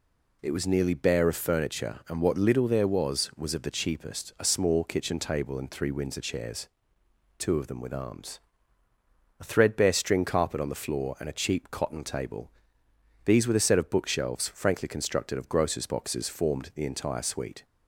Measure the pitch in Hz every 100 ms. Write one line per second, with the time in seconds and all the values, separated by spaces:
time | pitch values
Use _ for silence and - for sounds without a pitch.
0 | _ _ _ _ 71 82 92 92 90 87
1 | 90 87 85 80 - 82 71 - 57 55
2 | - 82 85 76 101 127 120 113 101 98
3 | 73 69 - - 78 78 64 - 87 78
4 | - - - - - - 90 82 82 85
5 | - 82 - 76 65 67 67 - 73 69
6 | 69 - - 64 57 57 - _ _ _
7 | _ _ _ _ - 80 65 64 62 67
8 | 64 50 - - _ _ _ _ _ _
9 | _ _ _ _ - - 107 104 101 -
10 | - 92 90 90 80 73 71 69 - 71
11 | 67 67 76 - - 92 - - - 80
12 | 71 67 64 52 60 _ _ _ _ _
13 | _ _ - 113 117 107 - 95 80 92
14 | - - 62 62 - - 101 90 - 78
15 | - 65 - 67 - 82 78 - - 62
16 | - 62 - - 80 69 - - 73 67
17 | 76 62 - - 57 - _ _